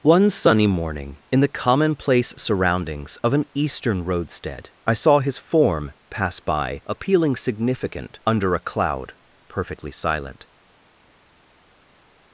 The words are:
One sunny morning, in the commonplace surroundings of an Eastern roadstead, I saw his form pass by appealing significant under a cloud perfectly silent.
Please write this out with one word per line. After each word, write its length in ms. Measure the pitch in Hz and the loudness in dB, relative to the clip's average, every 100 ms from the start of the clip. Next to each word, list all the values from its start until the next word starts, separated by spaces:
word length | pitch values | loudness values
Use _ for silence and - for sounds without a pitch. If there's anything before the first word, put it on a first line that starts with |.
One 280 | 147 175 202 | 6 6 6
sunny 340 | - 170 110 | 4 4 4
morning, 540 | 107 90 82 76 69 69 _ | 4 2 -2 -6 -10 -14 _
in 100 | 131 | 2
the 140 | 139 | 2
commonplace 760 | - 123 135 156 147 - 127 117 | 0 0 2 2 -2 2 2 2
surroundings 840 | - - 98 92 90 80 73 71 - | -4 -2 0 2 0 -4 -8 -8 -2
of 120 | 117 | 0
an 100 | 139 - | 0 -2
Eastern 500 | 143 147 - 123 95 | -4 -4 -4 -2 -2
roadstead, 680 | 87 87 82 - 78 65 - _ | -2 -4 -4 -6 -8 -12 -16 _
I 120 | - | -2
saw 240 | 113 160 143 | 2 4 4
his 180 | 135 - | 2 -4
form 540 | - 165 127 80 73 - _ | 0 4 4 2 -6 -12 _
pass 300 | - 92 - | -4 -4 -4
by 420 | - 78 65 71 - | -4 -2 -4 -8 -8
appealing 480 | 107 - 185 160 | -8 0 2 2
significant 840 | 127 - 104 117 127 - - 60 - | 0 -2 -2 -4 -2 -6 -8 -12 -6
under 300 | - 113 95 | -2 0 0
a 60 | 87 | -2
cloud 540 | - 110 85 69 64 - _ _ _ | -2 -2 -2 -4 -8 -16 _ _ _
perfectly 420 | - 90 80 73 | -8 -8 -8 -8
silent. 560 | - 82 78 69 65 - _ _ _ _ _ _ _ _ _ _ _ _ _ _ _ _ _ _ | -4 -2 -4 -6 -16 -20 _ _ _ _ _ _ _ _ _ _ _ _ _ _ _ _ _ _